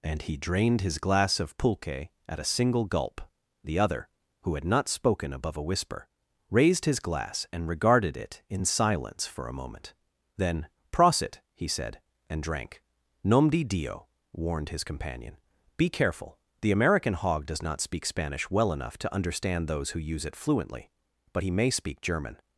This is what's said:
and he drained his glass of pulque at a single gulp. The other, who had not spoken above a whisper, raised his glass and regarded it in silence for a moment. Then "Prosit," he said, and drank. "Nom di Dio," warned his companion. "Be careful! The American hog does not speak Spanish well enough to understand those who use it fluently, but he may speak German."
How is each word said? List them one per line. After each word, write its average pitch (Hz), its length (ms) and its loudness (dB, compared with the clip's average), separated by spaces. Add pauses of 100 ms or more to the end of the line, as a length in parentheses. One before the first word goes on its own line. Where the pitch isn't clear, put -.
and 78 200 -2
he 78 140 -4
drained 101 440 2
his 87 160 -2
glass 95 420 2
of - 180 -6
pulque 80 520 -2
at - 300 -10
a - 60 -8
single 120 400 2
gulp. 80 360 -2 (420)
The 78 160 -2
other, 82 300 0 (320)
who 82 140 -2
had 73 100 -6
not 110 240 0
spoken 87 440 0
above 71 220 -6
a 73 60 -4
whisper, - 460 -4 (420)
raised 156 360 4
his 143 140 2
glass 73 540 -4
and 85 140 -4
regarded 90 500 4
it - 320 -12
in 95 160 -2
silence 92 600 0
for - 200 -10
a 62 60 -8
moment. 65 400 -10 (440)
Then 85 300 0 (240)
"Prosit," - 480 4 (140)
he 85 140 -6
said, 57 340 -6 (280)
and 78 120 -2
drank. 76 420 -6 (400)
"Nom 131 260 8
di 160 140 2
Dio," 80 440 -4 (260)
warned 82 360 -2
his - 140 -6
companion. 62 540 -8 (400)
"Be 175 120 4
careful! - 500 -2 (220)
The 107 100 2
American 123 420 4
hog 80 320 0
does 78 160 -6
not 80 200 -4
speak - 240 -6
Spanish - 440 -4
well 101 240 2
enough 65 260 -8
to - 140 -4
understand 87 540 -2
those 73 240 -4
who 85 80 -4
use 78 260 -4
it 76 100 -8
fluently, 104 540 -2 (440)
but 87 100 0
he 90 100 0
may 110 200 4
speak - 300 -6
German." 76 380 -4 (200)